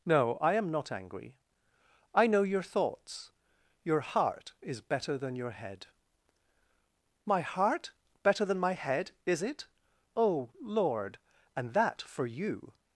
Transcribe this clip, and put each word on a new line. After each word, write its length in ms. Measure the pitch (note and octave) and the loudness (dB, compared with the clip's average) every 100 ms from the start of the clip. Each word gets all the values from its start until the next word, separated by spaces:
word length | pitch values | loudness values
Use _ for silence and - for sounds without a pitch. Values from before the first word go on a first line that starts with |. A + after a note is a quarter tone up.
"No, 320 | F3+ D#3 A#2 A#2+ | 4 4 4 2
I 120 | D#3 | 2
am 180 | G#3 F#3+ | 2 0
not 200 | D#3 - | -4 -4
angry. 440 | G#2 F#2 G2 A#2 _ _ _ _ _ _ _ _ | -10 -10 -12 -14 _ _ _ _ _ _ _ _
I 140 | - A#3 | 4 6
know 160 | G#3 | 4
your 200 | G3 F#3+ | 2 -2
thoughts. 680 | F3 G#3 D3+ - - - - _ _ _ _ _ | 0 0 0 -2 -14 -16 -16 _ _ _ _ _
Your 160 | E3+ D#3 | -2 -2
heart 540 | - A3+ C#3+ - - _ | 0 0 0 -2 -16 _
is 200 | G3+ A#2 | -10 -10
better 360 | _ C#3 - C#3 | _ -4 -2 -4
than 180 | C3+ | -4
your 160 | B2+ B2 | -6 -8
head." 360 | G2+ G#2 F#2+ - _ _ _ _ _ _ _ _ _ _ _ _ _ | -8 -14 -14 -18 _ _ _ _ _ _ _ _ _ _ _ _ _
"My 160 | - F#3+ | 0 0
heart 500 | D#3 F3+ G3+ D#4+ - _ _ _ | 0 0 0 0 -8 _ _ _
better 220 | G3+ G3 | 2 4
than 140 | G3 F#3+ | 0 0
my 140 | F3+ | 0
head, 380 | F#3 - C3+ - _ | -2 -2 -2 -4 _
is 160 | - E3 | -2 -2
it? 260 | G#3 D4 - _ _ _ _ | -2 -8 -18 _ _ _ _
Oh, 340 | - A3+ D#3+ A#2+ - | 2 2 2 -4 -12
Lord! 580 | A#3+ G#3+ F3 A2 G2+ A#2 _ _ _ | -4 0 2 0 -4 -10 _ _ _
And 180 | - B2 | -8 0
that 280 | C#3+ A3 - | 2 2 -2
for 240 | - - | -12 -6
you. 480 | B2 A#2 G#3 A#2+ - _ _ | -6 -4 -6 -6 -10 _ _